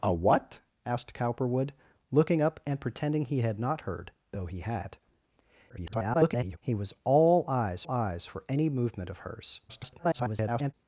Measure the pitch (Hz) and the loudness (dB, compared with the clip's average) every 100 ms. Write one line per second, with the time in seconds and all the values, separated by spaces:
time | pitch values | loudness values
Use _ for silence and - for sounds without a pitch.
0 | 101 87 95 147 - - _ _ 120 120 | 2 2 4 4 2 -20 _ _ -4 -4
1 | - - 120 117 127 127 139 - _ _ | -4 -4 -2 0 0 0 -2 -8 _ _
2 | _ 135 156 170 151 - - 139 123 - | _ 2 4 4 2 0 -6 -4 -6 -4
3 | 151 151 135 135 117 104 123 156 - 87 | -2 -2 0 0 0 0 -4 -4 -6 -8
4 | 90 _ _ 101 87 90 104 113 - - | -10 _ _ -8 -6 -6 -4 -6 -6 -14
5 | _ _ _ _ _ _ _ - 87 - | _ _ _ _ _ _ _ -12 -6 -4
6 | 101 127 160 123 95 87 - 107 98 - | 0 4 4 4 -2 -6 -2 -2 -2 -4
7 | 123 143 165 175 151 131 104 90 - 127 | 4 6 8 6 4 0 0 -4 -4 -2
8 | 107 85 - - - 135 160 131 117 - | -2 -4 -8 -12 -4 0 0 0 -2 -2
9 | 85 87 - - - - - - - - | -10 -10 -12 -10 -10 -12 -14 -16 -16 -2
10 | 170 - 123 107 107 120 139 - | -2 0 -2 0 0 0 -2 -6